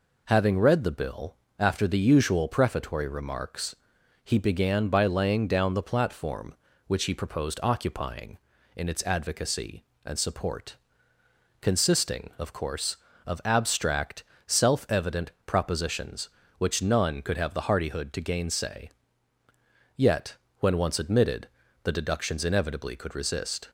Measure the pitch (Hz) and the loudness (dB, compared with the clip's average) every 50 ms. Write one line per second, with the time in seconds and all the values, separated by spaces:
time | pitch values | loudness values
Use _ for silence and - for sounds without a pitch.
0 | _ _ _ _ _ - 110 110 101 107 95 95 104 139 175 165 113 85 76 - | _ _ _ _ _ 4 4 4 6 4 4 6 6 6 6 4 2 -2 -2 -2
1 | 67 67 - - 73 - _ _ _ _ _ - 104 98 - - 107 87 95 98 | -6 -6 -6 -8 -10 -12 _ _ _ _ _ 2 2 2 2 2 0 2 2 4
2 | 95 120 147 139 127 - 95 85 80 76 - - 131 120 - 82 - - 85 76 | 6 8 8 8 8 6 2 2 0 0 2 2 2 2 2 -4 -4 -2 -4 -4
3 | 73 67 71 73 69 69 69 64 67 - - - - - - _ _ _ _ _ | -4 -4 -4 -6 -6 -6 -6 -6 -8 -10 -10 -10 -10 -10 -10 _ _ _ _ _
4 | _ _ _ _ _ - 120 107 - 107 90 87 95 95 98 104 107 98 92 98 | _ _ _ _ _ 0 0 2 2 0 0 2 2 2 2 2 2 2 2 4
5 | 104 101 90 95 98 98 104 110 113 92 95 92 95 95 92 101 95 - - 120 | 4 4 2 2 2 2 2 0 0 2 2 2 2 2 0 -2 -2 -2 -2 -2
6 | 123 113 - - - 78 62 52 55 - - _ _ _ _ _ _ - 95 92 | -2 -2 -4 -6 -6 -6 -6 -8 -10 -14 -16 _ _ _ _ _ _ -2 -2 0
7 | - - 90 - - - - 85 76 78 - - - 120 117 - - - - - | 0 -2 -2 -4 -6 -6 -4 -4 -4 -4 -4 -2 0 -2 -2 0 -2 -6 -4 -4
8 | 69 64 58 - - 50 - - _ _ _ _ _ _ _ - 87 85 82 - | -8 -8 -8 -12 -14 -14 -16 -20 _ _ _ _ _ _ _ -6 -4 -4 -4 -4
9 | - 92 92 82 76 78 76 - 82 - - - 60 52 50 53 _ _ _ _ | 0 0 0 0 -2 -4 -6 -6 -6 -6 -4 -6 -6 -10 -12 -16 _ _ _ _
10 | _ - 82 - - 98 87 - - 87 57 - - - - _ _ _ _ _ | _ -8 -6 -4 -4 -4 -4 -4 -4 -4 -6 -6 -12 -16 -20 _ _ _ _ _
11 | _ _ _ _ _ _ _ _ _ _ _ _ - 104 92 90 - - 170 - | _ _ _ _ _ _ _ _ _ _ _ _ 0 0 2 2 2 2 2 2
12 | - - 65 - - - - - 76 - - - - 69 69 - - - - _ | 0 -2 -4 -8 -8 -14 -10 -10 -10 -10 -6 -6 -6 -6 -4 -4 -6 -6 -6 _
13 | _ _ _ _ _ - 90 82 - 110 113 117 117 - - - - 80 73 73 | _ _ _ _ _ -8 -8 -4 0 2 2 2 2 2 -2 0 0 0 0 0
14 | 73 - - - - _ _ _ _ - - - 120 120 139 - - - 110 98 | -2 -4 -10 -20 -20 _ _ _ _ -2 2 4 4 4 4 2 0 0 0 0
15 | 85 87 80 85 82 - _ _ _ - - 95 85 - 87 78 82 80 - - | 0 0 -2 -4 -6 -6 _ _ _ 0 0 0 2 2 -2 -2 -2 -4 -4 -6
16 | - - - - - - _ _ _ _ _ _ 92 - - - 92 98 117 117 | -8 -10 -10 -12 -12 -12 _ _ _ _ _ _ -2 0 0 0 2 4 4 4
17 | 95 82 73 69 - - 78 80 82 78 - - - - 104 92 82 78 - 85 | 4 2 0 -4 -4 -4 -2 -2 -2 -2 -2 -4 0 2 2 2 2 -2 -4 -6
18 | 73 73 - 92 80 - 87 87 87 85 - - - - - - - - _ _ | -8 -6 -8 -6 -4 -2 -2 -2 -2 -4 -4 -4 -6 -6 -8 -12 -16 -18 _ _
19 | _ _ _ _ _ _ _ _ _ _ _ _ _ _ _ _ _ _ _ - | _ _ _ _ _ _ _ _ _ _ _ _ _ _ _ _ _ _ _ 4
20 | 131 113 80 69 - - - _ _ _ _ _ - 95 90 85 87 82 - - | 6 6 6 4 -2 -12 -18 _ _ _ _ _ 2 2 4 4 2 0 0 -2
21 | 80 80 104 123 113 - 64 - - - _ _ _ _ _ _ _ - 80 85 | -2 2 4 4 4 4 0 -6 -10 -16 _ _ _ _ _ _ _ -4 -2 -2
22 | 76 76 78 - - - - 76 82 85 92 101 82 76 71 71 - 62 62 - | -2 -2 -4 -4 -4 -6 -6 -2 0 2 2 2 0 0 -6 -6 -8 -8 -10 -8
23 | - - - 71 69 - - 64 - - - - - - | -10 -8 -8 -6 -4 -4 -4 -4 -4 -6 -8 -10 -10 -14